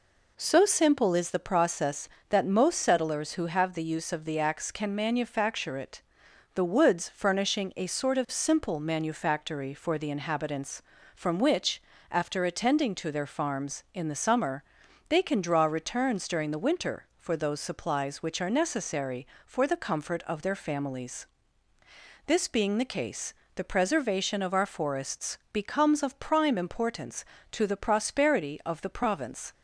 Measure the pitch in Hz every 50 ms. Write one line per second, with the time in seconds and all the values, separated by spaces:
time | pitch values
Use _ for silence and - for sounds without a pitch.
0 | _ _ _ _ _ _ _ - - - - 320 403 403 - - 330 302 294 -
1 | 240 190 175 175 170 - - 175 - - 202 170 170 170 - - 160 143 143 -
2 | - - - - _ _ 208 196 131 185 196 214 262 339 330 - - - 180 165
3 | 160 156 156 147 151 - - - 170 170 165 185 185 185 175 170 160 160 160 160
4 | 160 - 180 156 156 160 156 156 151 151 156 - - - - - 214 202 202 208
5 | 214 226 240 247 240 - - 233 208 220 214 - - 160 131 135 127 - - -
6 | _ _ _ _ _ - - - _ _ _ - 180 170 185 262 330 269 185 170
7 | - - - - - 202 190 196 196 - - 214 196 185 - - 180 175 - -
8 | - 262 269 262 247 - - - - - 320 311 - - 175 147 151 160 160 156
9 | 156 156 151 - - 165 151 151 _ - 160 143 135 135 139 - - 175 160 151
10 | 156 147 143 147 143 160 156 147 156 147 147 139 139 - - - _ _ - -
11 | - - _ - - 185 165 180 240 302 226 185 - - - - _ _ - -
12 | - _ - 175 175 - - 190 180 175 175 - 214 247 285 302 311 226 185 -
13 | - 165 143 147 143 139 - - 151 143 139 135 143 139 - - _ _ _ 185
14 | 165 156 143 - - 220 233 247 185 139 135 139 _ _ _ _ - _ - _
15 | _ _ 302 359 370 - 302 208 165 170 170 160 160 156 156 160 - - - 247
16 | 262 269 233 180 - - 185 160 151 151 151 151 180 277 359 349 - 160 107 -
17 | - _ _ _ - - 165 151 156 147 147 143 - - 165 - - 175 147 143
18 | 139 139 143 - - 160 - - 185 180 226 294 339 320 - 220 - - - 147
19 | 139 131 127 123 139 - - - - _ - 254 262 294 339 339 - - 175 151
20 | 151 - 175 170 - - 170 151 151 190 196 - - - 147 143 143 139 131 127
21 | 127 123 - - - _ _ _ _ _ _ _ _ _ _ _ _ - - -
22 | - - - - _ - 302 359 - - - 233 202 196 202 220 254 - - 180
23 | 120 104 - - - - - _ _ _ _ - 185 - - 196 185 185 302 320
24 | 269 226 190 190 190 - - 196 196 180 190 190 202 - - - 156 147 139 135
25 | 135 - - _ - - - - _ _ - 214 202 - - 277 302 302 302 294
26 | - 262 - _ - - 311 311 311 302 254 185 175 170 - - 226 233 226 -
27 | 135 120 - - - - - - - _ - - 220 190 202 - - - 208 214
28 | - - - 285 285 302 294 208 156 143 147 - - - 165 - - - _ -
29 | 247 226 202 151 127 113 131 - - - _ _